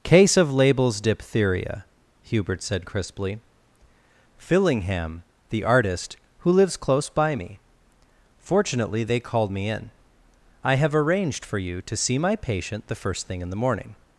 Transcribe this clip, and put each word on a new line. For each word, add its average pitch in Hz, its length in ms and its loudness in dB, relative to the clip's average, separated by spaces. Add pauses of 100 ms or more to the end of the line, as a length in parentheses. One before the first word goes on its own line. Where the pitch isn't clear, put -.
"Case 185 320 6
of 160 180 4
Label's 131 460 4
diphtheria," 104 840 -2 (380)
Hubert 95 400 -4
said 90 240 -6
crisply. 98 560 -8 (960)
"Fillingham, 95 880 0 (260)
the 110 140 -4
artist, 110 540 0 (220)
who 175 120 0
lives 190 260 4
close 139 320 0
by 156 260 -2
me. 101 280 -10 (800)
Fortunately 120 640 0
they 117 160 0
called 110 340 -2
me 98 180 -4
in. 107 220 -8 (720)
I 131 120 2
have 147 200 2
arranged 156 500 0
for 104 140 -4
you 90 240 -6
to - 140 -6
see 127 220 -2
my 185 160 0
patient - 520 -6
the 110 80 -6
first - 320 -6
thing 92 140 -8
in 90 100 -8
the 95 60 -8
morning." 113 380 -4 (240)